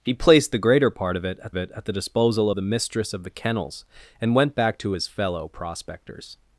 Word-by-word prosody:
He 125 - 0
placed 150 +2 +6
the 120 - 0
greater 130 +5 +5
part 90 -1 -4
of 90 - -5
it 95 0 -5
at 115 -3 -13
it 90 0 -5
at 110 - -13
the 110 - -4
disposal 110 +2 +1
the 100 - -5
Mistress 110 +1 -2
of 100 -4 -8
the 95 - -12
Kennels, 115 +1 -5 0.4
and 115 +1 +1
went 140 +2 +4
back 115 -2 0
to 100 - -4
his 90 -4 -2
fellow 90 -6 -4
prospectors. 85 0 -12
110 Hz, 220 wpm, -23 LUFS, 95-115 Hz, 0.4 s, placed